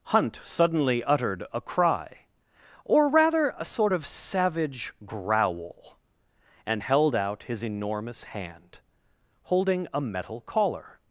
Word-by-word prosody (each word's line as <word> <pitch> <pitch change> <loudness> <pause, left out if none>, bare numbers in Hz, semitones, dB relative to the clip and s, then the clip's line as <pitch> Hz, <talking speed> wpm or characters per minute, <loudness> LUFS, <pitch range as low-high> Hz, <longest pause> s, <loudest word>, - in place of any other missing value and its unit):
Hunt - - +2
suddenly 150 -8 +2
uttered 145 +3 0
a - - -3
cry, - - 0 0.6
or 300 -1 +5
rather 315 0 +5
a - - -6
sort 210 -3 +1
of 170 -6 0
savage 165 -8 -2
growl, 95 -4 -2 0.7
and 110 -2 -2
held 140 +4 +3
out 100 -1 -2
his 120 -2 -6
enormous 105 +1 -5
hand, 85 -3 -11 0.6
holding 185 -1 +1
a 145 - -1
metal 110 -1 -6
collar. 210 - -2
125 Hz, 120 wpm, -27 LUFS, -, 0.7 s, or